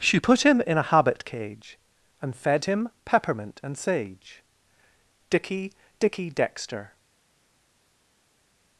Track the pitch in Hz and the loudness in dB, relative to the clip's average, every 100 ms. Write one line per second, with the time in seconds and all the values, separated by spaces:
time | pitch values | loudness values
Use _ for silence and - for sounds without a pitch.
0 | - 175 - 247 294 254 - 156 135 160 | 2 0 4 4 6 4 2 0 4 4
1 | 131 - - 120 104 107 - - _ _ | 4 0 -10 -10 -10 -12 -20 -20 _ _
2 | _ _ 139 120 147 147 190 202 233 _ | _ _ -10 -4 0 0 0 -2 -4 _
3 | - 226 - 113 104 - 139 143 - 170 | 0 2 2 -6 -8 -12 -12 -6 -4 -2
4 | 101 92 - - _ _ _ _ _ _ | -4 -14 -20 -20 _ _ _ _ _ _
5 | _ _ _ 175 - 190 190 _ _ _ | _ _ _ -2 -2 -8 -10 _ _ _
6 | 214 202 175 143 123 - - 110 104 _ | -2 0 -6 -2 -2 -4 -12 -12 -14 _
7 | _ _ _ _ _ _ _ _ _ _ | _ _ _ _ _ _ _ _ _ _
8 | _ _ _ _ _ _ _ | _ _ _ _ _ _ _